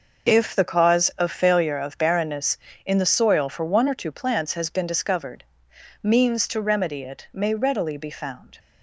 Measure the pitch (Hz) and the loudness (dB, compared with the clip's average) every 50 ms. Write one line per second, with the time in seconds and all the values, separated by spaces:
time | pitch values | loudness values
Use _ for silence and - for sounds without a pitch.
0 | _ _ _ _ _ - 220 226 220 - - - 180 - - 175 165 170 175 175 | _ _ _ _ _ 4 4 4 2 2 0 0 0 2 2 4 4 6 4 4
1 | 170 - - - 175 170 - - - 180 180 180 165 151 147 139 139 143 - _ | 2 -2 -2 -2 -2 -2 0 0 2 4 4 4 2 0 -2 -4 -6 -8 -4 _
2 | 160 160 175 175 160 156 147 143 - - - _ - - - _ _ 190 196 196 | 0 2 2 0 0 -2 -4 -4 -4 -6 -6 _ -10 -20 -20 _ _ 0 0 2
3 | 185 - - - 233 220 190 156 139 135 - - 165 165 185 220 254 277 262 - | 2 0 0 2 4 4 4 2 2 -2 -4 -6 -4 2 2 2 2 2 -2 -4
4 | - 160 143 - - 254 247 170 156 - - 170 165 165 _ 185 175 170 170 - | -6 -8 -8 -4 -4 -2 -2 -2 -2 -4 -4 -6 -6 -4 _ -4 -4 -2 -4 -4
5 | - - 190 170 - 127 127 - - _ _ _ _ _ _ - - - - _ | -2 -2 -2 -2 -4 -8 -14 -14 -20 _ _ _ _ _ _ -20 -20 -20 -20 _
6 | - 208 220 247 254 247 233 233 - - - 220 208 214 214 208 190 160 147 139 | 0 2 4 4 4 2 0 -2 -4 -4 -4 -4 0 0 0 0 0 -4 -4 -8
7 | 131 127 139 - - - - 185 202 214 214 214 233 269 269 226 175 160 147 143 | -8 -10 -12 -14 -16 -14 -6 -4 -2 -2 0 0 0 -2 0 0 -2 -4 -4 -6
8 | 151 151 - - 151 139 127 127 95 - - - _ _ _ _ | -8 -10 -8 -8 -8 -10 -10 -12 -18 -20 -20 -20 _ _ _ _